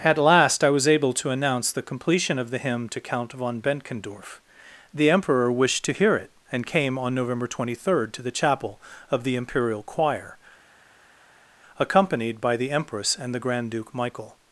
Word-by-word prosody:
"At 160 -1 +5
last 160 +2 +6
I 145 - +6
was 140 0 +3
able 150 -4 +4
to 135 +3 -2
announce 130 -2 0
the - - -6
completion 165 +2 0
of 125 -2 -5
the 130 - -3
hymn 120 -3 -4
to - - -7
Count 120 -1 -6
von 125 -3 -5
Benkendorf. 115 -6 -6 0.5
The 150 0 +4
Emperor 130 -10 +3
wished 130 +1 +2
to - - 0
hear 210 +2 +4
it, - - -6 0.2
and 125 -3 -3
came 135 -3 0
on 125 -1 -3
November 125 -1 -2
twenty 120 -1 -6
third 175 - 0
to 130 - -12
the 125 - -5
chapel - - -1 0.3
of - - 0
the 130 -1 -1
Imperial 120 -3 -2
Choir, - - -3 1.4
accompanied 115 - +2
by 120 -1 +1
the 125 +2 -3
Empress 145 -9 -1
and 125 -2 -8
the 125 - -4
Grand 120 -1 -3
Duke 115 +1 -8
Michael. 120 -1 -7
125 Hz, 180 wpm, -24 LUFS, 120-145 Hz, 1.4 s, last